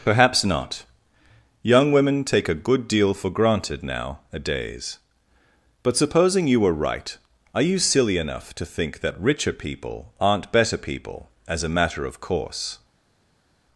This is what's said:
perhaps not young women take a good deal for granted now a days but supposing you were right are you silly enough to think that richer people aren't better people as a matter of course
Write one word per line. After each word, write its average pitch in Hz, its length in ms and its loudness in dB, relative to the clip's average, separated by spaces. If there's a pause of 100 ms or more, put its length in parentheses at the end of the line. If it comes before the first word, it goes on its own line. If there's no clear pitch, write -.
perhaps 123 400 4
not 73 400 -4 (760)
young 127 300 6
women 139 320 4
take 104 260 0
a 85 60 0
good 120 320 0
deal 104 260 4
for 95 160 -4
granted 95 540 0
now 65 380 -8 (120)
a 85 60 -8
days 62 580 -6 (880)
but 120 120 0
supposing 170 520 2
you 123 120 4
were 95 140 4
right 69 420 -4 (380)
are 107 80 0
you 185 160 0
silly 120 400 2
enough 71 380 -6
to 87 100 -8
think - 360 -6
that 71 180 -6
richer 113 340 0
people 60 680 -10
aren't 98 320 0
better 110 260 2
people 64 520 -10 (180)
as 82 160 -4
a 80 60 -4
matter 82 340 0
of 65 160 -8
course - 600 -6 (960)